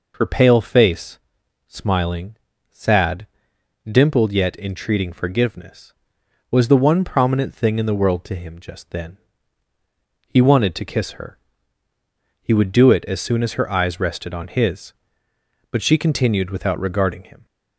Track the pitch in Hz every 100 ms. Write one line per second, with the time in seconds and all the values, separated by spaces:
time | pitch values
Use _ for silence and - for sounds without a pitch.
0 | _ _ 113 - 127 120 - 127 104 82
1 | - - _ _ _ _ _ - 104 92
2 | 87 87 95 110 _ _ _ _ - 104
3 | 85 87 - _ _ _ _ _ 110 110
4 | 151 139 110 98 92 - 98 92 - 104
5 | 90 85 90 98 120 - - - - _
6 | _ _ _ _ _ 127 117 131 139 175
7 | 180 - 127 131 120 - 110 110 110 104
8 | 98 90 - 90 85 82 - 76 - 87
9 | 80 98 _ _ _ _ _ _ _ _
10 | _ _ _ 131 127 139 101 - 104 -
11 | - - - _ _ _ _ _ _ _
12 | _ _ _ _ - 107 101 120 127 95
13 | - 95 - 117 117 - - 95 90 85
14 | 90 - 90 87 85 - 110 82 - _
15 | _ _ _ _ _ _ _ 113 - 156
16 | 165 - 123 101 95 95 101 - 95 95
17 | 95 92 - - _ _ _